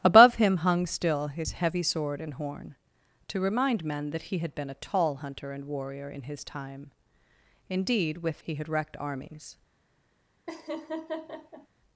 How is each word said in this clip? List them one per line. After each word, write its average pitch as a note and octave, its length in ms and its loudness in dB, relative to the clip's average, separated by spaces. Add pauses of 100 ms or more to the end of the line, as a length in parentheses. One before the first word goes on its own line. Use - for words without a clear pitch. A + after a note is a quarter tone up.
Above A3 320 12
him F#3+ 220 4
hung F3 300 2
still D3 400 0
his D#3 240 -6
heavy E3+ 320 -2
sword D3 360 -2
and D#3 140 -8
horn, C#3+ 400 -8 (540)
to - 120 -4
remind G#3+ 440 0
men D3 260 -4
that D#3+ 140 -6
he F#3 160 -4
had D#3+ 160 -4
been C#3+ 140 -6
a C3+ 60 -10
tall D#3+ 420 0
hunter C#3 360 -8
and C#3 140 -8
warrior C#3 440 -6
in C#3 120 -10
his C#3+ 200 -10
time: C#3 480 -12 (800)
indeed, F#3 480 0
with E3 260 -4
he D#3+ 140 -6
had D3+ 120 -6
wrecked D#3 320 -4
armies. C#3+ 580 -10 (2500)